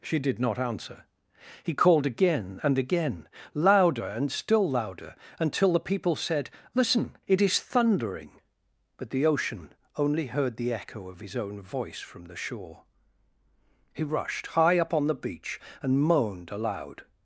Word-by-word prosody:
She 160 - -1
did 135 -3 -1
not 125 -1 0
answer. 120 -7 -5 0.6
He 165 - -2
called 160 -2 +6
again 120 - +1
and 140 -3 +3
again, 135 - -1 0.2
louder 185 +2 +5
and 140 -1 -3
still 210 +4 +2
louder, 110 -8 -4 0.2
until 170 +4 +2
the 170 - +4
people 180 -1 -1
said, 150 -4 -2 0.2
"Listen, 250 -1 +2
it 190 -1 +4
is 200 -2 +4
thundering!" 175 - 0 0.6
But - - -10
the 135 +4 +2
Ocean 120 - -1 0.2
only 145 +1 0
heard 130 -3 -2
the 120 0 -2
echo 105 -3 -8
of 90 -1 -14
his 100 -2 -12
own 100 0 -5
voice 95 - -6
from 85 - -13
the 90 0 -16
shore. 95 -9 -8 1.1
He - - -4
rushed 155 0 -3
high 170 +2 +6
up 165 0 -1
on 150 -2 +2
the 155 -4 -1
beach - - -7 0.2
and 135 +1 +2
moaned 110 - +1
aloud. 105 0 -6
140 Hz, 155 wpm, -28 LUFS, 110-170 Hz, 1.1 s, called